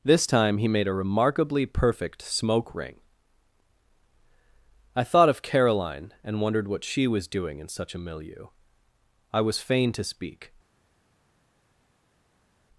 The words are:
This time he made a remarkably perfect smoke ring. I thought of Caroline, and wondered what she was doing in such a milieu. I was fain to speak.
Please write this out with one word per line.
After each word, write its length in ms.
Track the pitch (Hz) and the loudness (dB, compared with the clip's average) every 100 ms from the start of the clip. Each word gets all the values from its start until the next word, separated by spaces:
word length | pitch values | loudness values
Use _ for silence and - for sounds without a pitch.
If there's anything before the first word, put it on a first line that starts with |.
This 220 | 131 165 | 6 4
time 320 | - 120 107 104 | 4 2 4 2
he 100 | 110 | 2
made 200 | 107 98 | 2 0
a 60 | |
remarkably 720 | 95 95 104 127 147 151 143 131 | 0 0 2 2 2 0 0 -2
perfect 560 | - 123 113 85 - | 2 0 0 -8 -10
smoke 500 | - - 110 113 117 | -8 -4 0 0 -2
ring. 220 | 85 65 - _ _ _ _ _ _ _ _ _ _ _ _ _ _ _ _ _ _ _ | -10 -12 -14 _ _ _ _ _ _ _ _ _ _ _ _ _ _ _ _ _ _ _
I 80 | 127 | -4
thought 260 | 123 170 165 | 2 6 6
of 140 | - | 4
Caroline, 720 | - 139 123 104 85 71 95 - | 0 2 4 2 -2 -8 -14 -14
and 180 | 104 107 | -6 -2
wondered 260 | 107 110 101 | 0 0 -2
what 160 | 98 | -6
she 240 | - - 131 | -4 -2 0
was 200 | 107 90 | 0 -2
doing 320 | 101 85 73 | -6 -6 -8
in 80 | 80 | -12
such 260 | - 90 | -10 -10
a 60 | 90 | -10
milieu. 480 | 87 80 80 - - _ _ _ _ _ _ _ _ | -10 -12 -14 -18 -20 _ _ _ _ _ _ _ _
I 100 | 110 | 0
was 180 | 110 104 | 0 -2
fain 320 | - 127 123 | 0 0 2
to 100 | 107 | -2
speak. 500 | 101 - 82 - - - _ _ _ _ _ _ _ _ _ _ _ _ _ _ _ _ _ _ _ _ _ | -8 -8 -12 -12 -20 -20 _ _ _ _ _ _ _ _ _ _ _ _ _ _ _ _ _ _ _ _ _